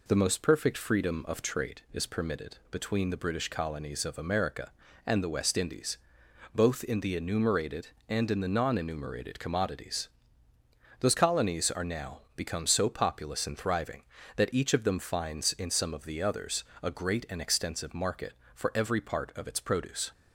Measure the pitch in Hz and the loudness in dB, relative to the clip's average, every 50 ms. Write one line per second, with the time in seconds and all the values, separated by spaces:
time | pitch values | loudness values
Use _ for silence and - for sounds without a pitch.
0 | _ - 107 101 98 92 - - - - 156 151 - 120 - - - - 113 101 | _ 4 4 6 6 4 2 2 6 4 4 6 4 0 0 0 0 2 2 4
1 | 90 87 85 80 - - 82 - - - - - 67 - - - - _ - - | 4 2 -2 -2 -2 -4 -6 -4 -4 -4 -2 -2 -4 -4 -6 -16 -18 _ -6 -6
2 | - - - - 85 82 73 - - - - - _ _ - 90 - - 104 98 | -6 -4 -2 -4 -2 -2 -4 -6 -6 -12 -14 -18 _ _ -8 -6 -4 0 0 2
3 | 92 90 87 - - 85 80 80 - - - - 82 78 76 76 76 73 71 - | 2 0 -2 -2 -2 -2 -2 -2 -4 -4 -2 -2 -2 -2 -4 -6 -6 -6 -4 -4
4 | - 80 - - 78 87 101 107 95 - - - 60 - - _ - - - - | -4 -4 -4 -6 -2 0 2 2 2 0 -2 -6 -10 -10 -14 _ -20 -20 -20 -8
5 | _ - 117 101 90 85 76 69 - - - 92 90 78 - - - - - - | _ 0 2 2 2 0 -2 0 0 0 0 0 0 -2 -4 -8 -8 -8 -8 -8
6 | - - - - - - - - - - - 104 110 123 131 - - - 117 104 | -12 -20 -20 -20 -20 -20 -20 -20 -20 -6 4 6 6 6 6 2 -4 -2 -2 0
7 | 95 98 92 85 82 87 101 107 110 113 101 87 78 73 71 78 - - _ _ | 0 0 -2 -2 -2 0 2 2 4 4 4 2 0 -2 -6 -8 -10 -12 _ _
8 | _ - 110 113 117 110 104 98 95 92 95 113 127 135 127 101 90 82 80 76 | _ -4 0 0 2 2 2 0 2 2 2 2 2 2 2 0 0 -2 -4 -6
9 | 67 64 62 62 64 - - - - 92 85 90 95 - - - - - - - | -6 -6 -8 -8 -8 -10 -10 -8 -6 -2 0 0 0 0 -2 -10 -10 -6 -6 -6
10 | - - _ _ _ _ _ _ _ _ _ _ _ _ _ _ - - - - | -6 -8 _ _ _ _ _ _ _ _ _ _ _ _ _ _ -20 -20 -6 0
11 | - 127 - - 175 170 175 165 120 92 85 80 - - - 80 87 87 85 78 | 2 2 6 6 6 6 6 4 2 2 0 0 0 0 0 -2 -4 -4 -4 -4
12 | 71 - 73 - - _ _ - 90 - - 85 82 - - - 98 110 - - | -6 -8 -12 -14 -18 _ _ -8 -6 -4 -4 -2 2 2 4 4 4 2 2 0
13 | 113 87 - - 80 73 71 - - - 73 - - 92 90 85 78 - - 76 | 0 0 0 -4 -8 -6 -6 -6 -6 -6 -6 -4 0 0 0 0 -2 -4 -10 -14
14 | _ _ - - - - - - 104 - - 127 135 - - 123 107 107 95 90 | _ _ -20 -20 -20 -10 0 0 0 2 4 2 4 4 2 4 4 2 0 0
15 | - - - 87 82 80 78 76 - - - - 92 82 - - 90 85 78 73 | -2 -2 -2 -2 0 -2 -4 -2 -2 -2 -2 -2 -4 0 0 0 0 0 -4 -6
16 | - 78 78 78 90 104 - 53 50 - - - - - - - - 90 85 - | -6 -6 -4 0 0 0 0 -2 -4 -4 -6 -6 -6 -8 -16 -6 -6 -6 -4 -2
17 | 90 90 101 120 - - 90 82 78 - - - - 85 82 - - 78 - 85 | 0 0 0 0 -2 -4 -6 -6 0 0 0 0 0 -2 -4 -6 -8 -6 -4 -2
18 | 92 92 87 - - - - _ _ - - - - - - 110 110 110 120 110 | -2 -2 -2 -4 -8 -10 -10 _ _ -20 -12 -2 -2 2 2 2 2 2 0 0
19 | - - - 78 - - - - - - - - _ - 101 87 76 - - - | 0 0 -2 -2 -2 -4 -8 -8 -8 -6 -6 -6 _ 0 0 0 0 -4 -6 -6
20 | - - - _ _ _ | -6 -6 -8 _ _ _